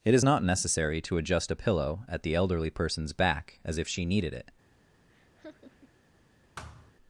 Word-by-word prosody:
It 110 +4 +6
is 130 0 +6
not 140 -4 +5
necessary 80 -4 +1
to 90 - -2
adjust 80 -2 0
a - - -2
pillow - - -1
at - - -6
the 80 - -1
elderly 85 -3 +1
person's 80 -2 -3
back 90 -3 0
as 80 0 -4
if 85 - -3
she 90 -3 -2
needed 100 +4 0
it. - - -13
85 Hz, 150 wpm, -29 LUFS, 80-95 Hz, -, It